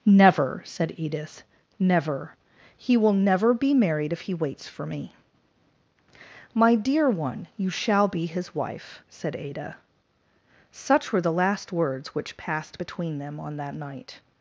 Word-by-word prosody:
"Never," 190 -9 +7
said 165 -2 -4
Edith. 155 -1 -7 0.3
"Never! 170 -8 0 0.4
He 250 - +2
will 215 -2 +5
never 200 +3 +4
be 275 +4 +1
married 160 - +2
if 170 - -6
he 190 - -5
waits 160 -6 -5
for - - -9
me." 70 -4 -8 1.4
"My 230 +1 +6
dear 270 +6 +2
one, 160 - -3
you 190 -3 -1
shall 205 +2 +3
be 175 -4 -3
his 180 +1 -6
wife," - - -7
said - - -7
Ada. - - -9 1.0
Such 290 +2 +1
were 195 -5 +2
the 170 -1 +1
last 195 +3 0
words 150 -5 -2
which 150 - -6
passed 155 0 -6
between 170 -3 -6
them 145 +1 -9
on 150 0 -8
that 145 -1 -7
night. 140 -3 -12
175 Hz, 150 wpm, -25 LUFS, 150-205 Hz, 1.4 s, Never